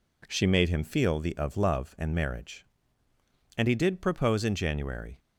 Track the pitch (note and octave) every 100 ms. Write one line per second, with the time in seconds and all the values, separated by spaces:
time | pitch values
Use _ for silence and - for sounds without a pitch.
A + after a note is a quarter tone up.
0 | _ _ - - G2 F#2 F2 D#2+ D#2+ -
1 | A2+ D2+ E2 - D2 F#2+ G2+ C#2 - -
2 | D#2+ E2+ C#2+ B1 B1+ - _ _ _ _
3 | _ _ _ _ _ - A2+ A#2+ F3 F#3
4 | F#3 F3 B2 A2 A2 G2 E2+ D2 C#2 A#1
5 | A1+ A#1 _